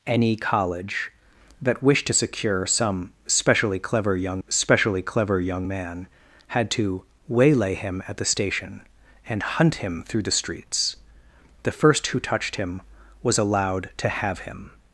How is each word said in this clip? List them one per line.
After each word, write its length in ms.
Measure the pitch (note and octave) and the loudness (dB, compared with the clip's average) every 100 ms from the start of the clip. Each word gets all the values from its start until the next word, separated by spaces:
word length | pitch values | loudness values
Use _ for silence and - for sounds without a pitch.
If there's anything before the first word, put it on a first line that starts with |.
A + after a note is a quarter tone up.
| - | 2
Any 280 | A#2 A#2 | 4 4
College, 760 | A2 - G#2+ F2+ F2 G2 - - _ _ _ - - | 2 0 0 0 -2 -6 -6 -8 _ _ _ -20 -4
that 220 | C3 A2+ | -2 4
wished 240 | C3+ C#3+ - | 4 4 2
to 60 | |
secure 520 | A#2 A#2 - A2 F#2 | 0 0 -2 0 0
some 460 | F#2 - A2+ F#2+ F2+ _ - | 0 2 2 0 -4 _ -2
specially 500 | - - A#2 A2 F#2 | 2 4 4 2 -2
clever 380 | - A2+ G2+ | 0 0 2
young 280 | F#2 F#2 F#2 - | 0 -2 -4 -4
specially 500 | - - B2 A2+ F#2 | -4 4 4 4 0
clever 380 | F2+ A#2 G#2 F#2+ | -2 -2 2 0
young 280 | F2+ F#2 F#2 | 0 -4 -4
man, 400 | F#2+ F2 F2 F#2 _ _ - _ | -6 -8 -10 -14 _ _ -20 _
had 200 | B2 A2 | -2 0
to 320 | - G2+ F#2 - _ - | 0 -2 -2 -8 _ -2
waylay 460 | A#2 C#3+ C3+ G2 | 4 6 6 2
him 300 | F2+ G2+ F#2 - | -2 -4 -6 -8
at 120 | - | -6
the 60 | |
Station, 560 | G#2 - G2+ - F#2+ G2+ - - - - - | -2 -2 -2 -4 -8 -16 -20 -20 -20 -20 -6
and 140 | G#2+ | -4
hunt 360 | - - E3 - | -4 4 4 4
him 280 | G2+ E2 - | -6 -6 -4
through 160 | A2 | -4
the 80 | G2 | 0
streets. 680 | - - E2+ - - - - - - - - - - | -2 -4 -10 -6 -4 -4 -6 -20 -20 -20 -20 -20 -6
The 80 | B2+ | -6
first 340 | - D#3 D3 - | 4 4 4 -2
who 120 | B2+ | -4
touched 380 | - A2 - - | -2 -4 -4 -6
him 260 | F#2 F#2 - - - - | -6 -8 -12 -20 -20 -4
was 160 | B2 A2 | 0 2
allowed 500 | G#2 G2+ F#2+ F#2+ F#2 - | 2 2 2 -2 -6 -4
to 100 | A2 | -4
have 320 | - G#2 F2+ | -2 -4 -4
him." 300 | - F#2+ G2+ - _ | -10 -14 -16 -20 _